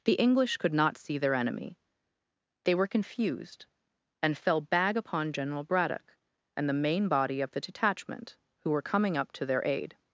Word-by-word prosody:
The 225 - +5
English 255 +1 +4
could 175 -3 0
not 155 0 +3
see 150 - -5
their 140 -1 +2
enemy; 120 -1 -3 0.9
they 180 - +4
were 190 +2 +2
confused, 225 +2 -3 0.6
and 155 -2 +2
fell 160 -1 +2
bag 180 +8 +2
upon 160 -8 -2
General 145 +1 -4
Braddock 180 +1 -1 0.4
and 145 +1 -1
the 140 - +1
main 155 +8 +1
body 135 -3 +1
of 135 - -3
the - - -4
detachment - - -3 0.2
who - - -3
were 150 -1 +1
coming 200 -4 +1
up - - -2
to - - -5
their 130 -1 0
aid. - - -2
155 Hz, 180 wpm, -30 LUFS, 145-190 Hz, 0.9 s, The